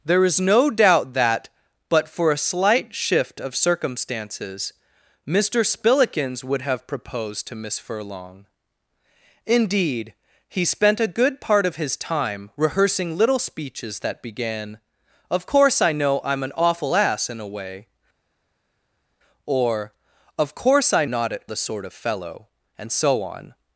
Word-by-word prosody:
There 180 +4 +4
is 185 -1 +3
no 220 +10 +5
doubt 185 - +5
that, 115 -3 +1 0.4
but 155 -1 +2
for 165 -1 +1
a 150 - 0
slight 195 - +2
shift - - 0
of 135 -1 -7
circumstances, 115 - -2 0.5
Mister 205 - +2
Spillikins 210 - +2
would 135 0 -3
have 130 -3 -3
proposed 115 -6 -6
to 125 - -9
Miss 110 -2 -5
Furlong. 100 -3 -11 1.0
Indeed, 185 - +1 0.3
he 180 -2 -1
spent 210 +5 +3
a 225 - +2
good 255 +8 +1
part 205 -6 +3
of 175 - -4
his 150 -5 -2
time 105 -11 -4
rehearsing 180 +2 +1
little 240 +8 +3
speeches 130 - -6
that - - -6
began, 110 -2 -6 0.5
"Of 180 0 -2
course 280 +1 +5
I 170 - +5
know 140 -2 +1
I'm 140 0 -2
an 135 0 -5
awful 170 -3 +1
ass 105 - +2
in 120 -2 -9
a 105 - -9
way," 100 0 -10 1.6
or, 115 -6 -1 0.5
"Of 150 -1 -1
course 270 +2 +4
I - - +4
not - - -2
at - - -7
the - - -9
sort - - -4
of - - -12
fellow," - - -7 0.3
and - - -12
so - - +2
on. - - -12
150 Hz, 145 wpm, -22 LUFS, -, 1.6 s, no